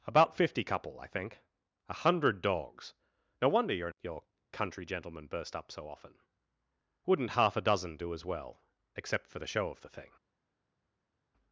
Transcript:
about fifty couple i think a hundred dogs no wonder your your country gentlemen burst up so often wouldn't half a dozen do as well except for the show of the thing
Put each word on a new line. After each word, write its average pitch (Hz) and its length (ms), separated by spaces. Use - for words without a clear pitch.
about 151 260
fifty 156 300
couple 82 360
i 67 80
think - 340
a - 40
hundred 147 460
dogs 82 540
no 127 60
wonder 196 260
your 85 180
your 80 180
country 92 340
gentlemen 82 400
burst 82 300
up 80 160
so 76 160
often 73 300
wouldn't 147 240
half 113 240
a 107 60
dozen 90 360
do 85 160
as 80 100
well 73 360
except - 320
for - 120
the - 80
show 98 240
of - 100
the - 80
thing - 220